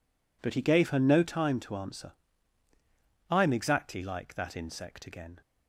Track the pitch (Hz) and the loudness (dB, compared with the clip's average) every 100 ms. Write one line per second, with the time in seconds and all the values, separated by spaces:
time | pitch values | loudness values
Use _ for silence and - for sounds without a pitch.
0 | _ _ _ _ 123 131 123 165 165 139 | _ _ _ _ -4 -2 4 4 4 2
1 | 131 151 170 165 151 123 - 101 95 - | 6 4 4 -2 -2 -2 -4 -8 -8 -12
2 | - _ _ _ _ _ _ _ _ _ | -16 _ _ _ _ _ _ _ _ _
3 | _ _ _ 175 180 117 - 147 - 98 | _ _ _ 4 4 2 2 0 0 -10
4 | 95 90 - - 90 90 82 - 87 - | -6 -8 -8 -8 -8 -6 -8 -10 -14 -14
5 | - 90 82 90 _ _ | -16 -14 -16 -18 _ _